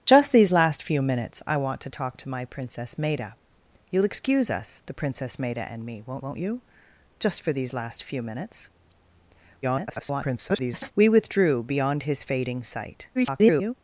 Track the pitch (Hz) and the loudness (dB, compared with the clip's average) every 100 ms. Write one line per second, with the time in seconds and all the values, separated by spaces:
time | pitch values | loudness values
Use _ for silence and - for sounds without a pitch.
0 | - 269 277 233 196 175 160 147 - 147 | 8 8 8 6 8 6 4 2 -2 0
1 | 135 123 117 - - 147 135 131 135 - | 2 0 -4 -8 -4 -2 -2 -6 -10 -6
2 | 127 - 135 127 127 - 127 - 120 - | -8 -6 -8 -8 -8 -10 -10 -10 -10 -4
3 | 151 147 104 - _ _ _ _ _ 185 | -2 -2 -6 -14 _ _ _ _ _ 0
4 | 202 - - 269 233 98 107 - - - | 2 0 0 0 2 -2 -4 -10 -10 -6
5 | 143 - 127 - 127 120 104 113 117 110 | -4 -4 -6 -4 -4 -4 -8 -8 -10 -12
6 | 113 131 135 - 185 247 _ _ _ _ | -10 -10 -8 -6 -4 -6 _ _ _ _
7 | _ _ 220 - - 135 127 127 117 - | _ _ -2 0 -2 -2 -4 -4 -6 -10
8 | - 135 117 110 202 - - _ _ _ | -8 -6 -6 -8 -10 -12 -14 _ _ _
9 | _ _ _ _ - _ 127 135 220 - | _ _ _ _ -20 _ -2 -2 -4 -6
10 | - 139 143 123 - 202 127 117 - - | -4 -2 -2 -4 -2 -2 0 -4 -4 4
11 | 214 220 - 196 175 123 117 139 135 143 | 6 6 4 2 4 2 0 0 0 0
12 | 135 139 - 131 127 123 120 117 107 - | -2 -4 -2 -2 -2 -4 -4 -4 -8 -14
13 | - 254 254 135 214 151 214 254 | -6 -2 -2 6 6 6 0 -4